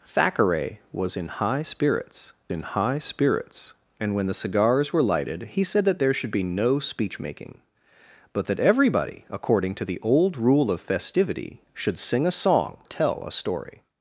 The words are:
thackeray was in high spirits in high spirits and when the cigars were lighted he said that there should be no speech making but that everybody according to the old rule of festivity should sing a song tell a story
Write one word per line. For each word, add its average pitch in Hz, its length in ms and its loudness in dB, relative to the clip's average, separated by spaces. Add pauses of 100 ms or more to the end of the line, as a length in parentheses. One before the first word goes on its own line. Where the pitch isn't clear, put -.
thackeray 101 760 0 (100)
was 92 240 -2
in 87 120 -4
high 120 360 -2
spirits - 720 -2 (160)
in 82 120 -4
high 117 380 -2
spirits - 760 -2 (240)
and 104 160 -2
when 98 120 0
the 95 140 -2
cigars 113 520 2
were 165 100 2
lighted 82 400 0
he 190 220 -2
said 202 200 0
that 185 140 0
there 135 160 2
should 117 160 -4
be 101 120 0
no 101 380 0
speech - 380 -4
making - 440 -10 (720)
but 101 100 -2
that 98 160 0
everybody 170 680 2
according 98 460 0
to 104 100 -4
the 90 140 -4
old 160 360 2
rule 127 340 4
of 87 120 -2
festivity - 800 -2 (100)
should - 260 -4
sing 127 280 0
a 180 60 2
song 143 500 0
tell - 440 -2
a - 40 -8
story - 500 -6 (200)